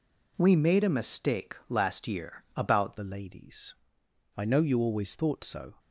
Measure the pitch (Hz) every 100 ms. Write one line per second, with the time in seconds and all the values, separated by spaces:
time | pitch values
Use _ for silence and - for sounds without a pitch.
0 | _ _ _ - 180 170 156 190 196 135
1 | - - 147 107 - - _ 117 95 -
2 | - 95 80 - _ - 104 107 98 -
3 | 101 98 95 90 - - - - _ _
4 | _ _ _ - 104 135 160 123 117 107
5 | 101 - 156 - - - 65 - _